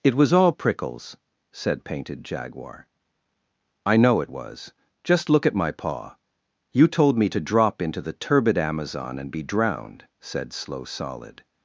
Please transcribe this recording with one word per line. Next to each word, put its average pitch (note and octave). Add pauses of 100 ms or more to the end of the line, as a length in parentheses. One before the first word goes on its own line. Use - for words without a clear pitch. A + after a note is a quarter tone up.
It B2+
was C#3+
all F3+
prickles,' - (340)
said -
Painted C#2
Jaguar. B1+ (960)
'I G#2+
know A2+
it C#2+
was. B1 (300)
Just F3
look D3+
at -
my E2
paw!' B1 (580)
'You C#3+
told C#3+
me G#2
to G#2+
drop G#2
into D#2+
the D#2+
turbid A2+
Amazon D2
and C#2
be D#2+
drowned,' D2 (160)
said C2
Slow C2
Solid. A#1+ (200)